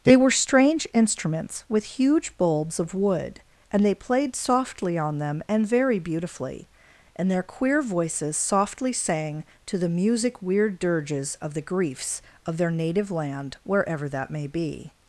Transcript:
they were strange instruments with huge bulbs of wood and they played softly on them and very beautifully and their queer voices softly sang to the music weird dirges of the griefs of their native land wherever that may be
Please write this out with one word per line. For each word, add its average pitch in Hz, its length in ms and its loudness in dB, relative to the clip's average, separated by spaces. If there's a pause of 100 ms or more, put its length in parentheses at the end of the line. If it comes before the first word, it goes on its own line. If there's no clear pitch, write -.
they 254 140 10
were 262 140 6
strange 277 640 4
instruments 170 720 0
with 214 300 -2
huge 285 360 2
bulbs 160 440 0
of 170 160 -4
wood 190 460 -2 (280)
and 202 140 4
they 202 100 4
played 254 400 -2
softly 247 640 -2
on 151 200 -2
them 147 280 -4
and 214 220 0
very 240 320 2
beautifully 160 720 -6 (460)
and 185 140 0
their 185 120 2
queer 269 400 0
voices 165 560 -2
softly 208 560 0
sang 156 500 -4 (220)
to 196 120 -4
the 175 120 0
music 220 520 0
weird 196 380 0
dirges 147 600 -2
of 151 100 -6
the 151 100 -6
griefs 170 600 -4 (240)
of 165 100 -4
their 170 160 0
native 170 400 -2
land 139 500 -6
wherever 165 460 -2
that 135 220 -6
may 147 180 -8
be 147 460 -6 (160)